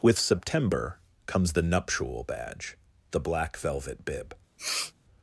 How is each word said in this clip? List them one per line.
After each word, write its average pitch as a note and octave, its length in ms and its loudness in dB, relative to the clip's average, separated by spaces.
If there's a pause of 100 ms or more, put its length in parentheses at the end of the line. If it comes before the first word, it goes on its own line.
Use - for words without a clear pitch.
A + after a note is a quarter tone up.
With A#2 160 8
September F2+ 840 0 (260)
comes F2 280 2
the E2+ 100 4
nuptial E2+ 580 0
badge, - 560 -10 (320)
the E2+ 100 0
black D#2+ 380 -2
velvet C#2 480 -4
bib. - 320 -8 (880)